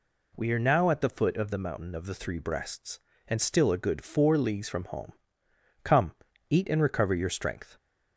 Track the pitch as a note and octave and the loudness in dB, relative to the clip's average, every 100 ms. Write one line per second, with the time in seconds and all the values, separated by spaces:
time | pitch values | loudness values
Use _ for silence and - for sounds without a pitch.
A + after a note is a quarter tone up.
0 | _ _ _ - A2+ A#2 B2 D#3 F3+ D3+ | _ _ _ -6 -2 0 2 4 2 2
1 | B2+ - G2+ F#2+ G#2 G2 F2+ - F2 E2+ | -2 2 0 0 -4 -4 -4 -6 -8 -8
2 | F2+ F2+ - E2+ D#2+ D#2+ - - - - | -8 -8 -6 -4 -4 -4 -6 -12 -14 -16
3 | _ _ _ A2+ - E3+ B2+ F2+ G2+ D#2 | _ _ _ -2 0 4 4 2 0 -4
4 | - - D3 D#3 A#2 G2+ G#2 F#2 E2+ C2+ | -4 2 4 4 0 -4 -4 -6 -6 -10
5 | - _ _ _ _ _ _ _ - C#3+ | -12 _ _ _ _ _ _ _ 4 4
6 | F2 - _ _ _ E3 F#3+ D#3 D3 - | 4 -8 _ _ _ 0 2 0 0 2
7 | G2 F2 F2+ - - - - - _ _ | 0 2 0 -2 -4 -6 -18 -20 _ _
8 | _ | _